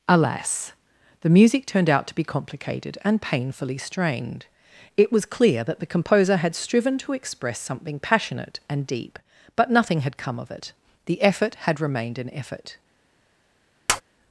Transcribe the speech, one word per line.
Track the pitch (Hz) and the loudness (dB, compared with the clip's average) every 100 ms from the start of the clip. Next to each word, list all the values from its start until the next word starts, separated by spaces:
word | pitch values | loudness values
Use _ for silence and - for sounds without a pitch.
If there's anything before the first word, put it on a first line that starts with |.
| - | 4
Alas! | 175 135 - - - - _ _ _ _ _ | 4 4 -2 -6 -8 -10 _ _ _ _ _
the | 160 | 6
music | 175 226 269 | 8 8 6
turned | - 196 170 | 0 0 2
out | 139 - | 2 0
to | |
be | - | -8
complicated | 156 143 - 143 - 127 - - | -4 -6 -6 -12 -8 -8 -8 -4
and | 202 220 | -2 -2
painfully | - 135 127 - 135 135 | -2 -4 -4 -6 -6 -6
strained; | - - 170 120 120 - - _ _ - - - | -8 -2 -2 -2 -6 -10 -14 _ _ -20 -4 2
it | 214 | 4
was | 220 | 4
clear | - - 240 117 | -2 2 4 4
that | 117 - | -2 -6
the | |
composer | 165 175 - 208 190 190 | -2 -2 4 4 6 2
had | 170 | 0
striven | 165 - 240 247 269 | -4 0 0 2 -4
to | - | -4
express | 269 - - 120 110 | -8 -8 -8 -6 -6
something | - 135 165 147 | -8 -8 -8 -10
passionate | - 220 - 123 - - - | -2 -2 0 -8 -10 -16 -6
and | 143 135 | -6 -4
deep, | 120 - - _ _ _ | -6 -8 -18 _ _ _
but | - 247 | 0 4
nothing | 240 226 165 | 2 2 -2
had | 135 - | -2 -6
come | - 120 | -10 -8
of | - | -10
it; | - - _ _ _ | -14 -16 _ _ _
the | - 175 | -6 2
effort | 202 185 214 | 2 2 -4
had | - - 147 | -2 -4 -2
remained | 151 131 117 120 | -2 -4 -6 -8
an | 123 | -10
effort. | 143 120 - - - _ _ _ _ _ _ _ _ _ _ - - _ _ _ | -10 -10 -12 -14 -20 _ _ _ _ _ _ _ _ _ _ -4 -4 _ _ _